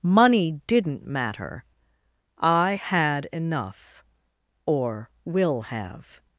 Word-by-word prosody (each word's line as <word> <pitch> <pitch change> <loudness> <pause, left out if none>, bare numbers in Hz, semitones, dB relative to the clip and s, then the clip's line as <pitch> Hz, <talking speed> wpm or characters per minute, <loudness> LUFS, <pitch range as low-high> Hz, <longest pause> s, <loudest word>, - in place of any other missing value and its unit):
Money 185 -5 +5
didn't 220 - +1
matter. 125 -6 -6 0.8
I 170 +3 +4
had 160 -7 0
enough 155 - -6 0.6
or 120 -7 -2 0.2
will 170 -9 0
have. 110 -5 -11
160 Hz, 85 wpm, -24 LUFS, 125-180 Hz, 0.8 s, Money